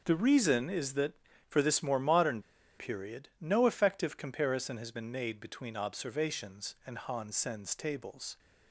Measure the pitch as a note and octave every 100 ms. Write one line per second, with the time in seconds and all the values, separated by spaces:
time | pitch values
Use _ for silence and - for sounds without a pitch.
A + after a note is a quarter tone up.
0 | - E3 A#3+ C#4+ F#3+ A#2+ C#3 F#3+ C#3 C3+
1 | C#3+ _ _ _ _ D3+ C#3+ - C#3 C3+
2 | C#3 E3+ D#3+ A#2 - _ _ _ - G#2
3 | G2 A#2+ - _ D#3+ G#3+ B3 - G3+ -
4 | D#3 - C#3 - C#3 C3 - A#2 A#2 A2+
5 | A2+ B2+ A#2+ G#2+ A2 - B2 A2 G2+ -
6 | B2 B2+ D#3 - G#2 G2 - - - A#2+
7 | - A#2+ G#2+ - C3 A2 G2 - D#3 C#3+
8 | G#2+ C3 - - _ _ _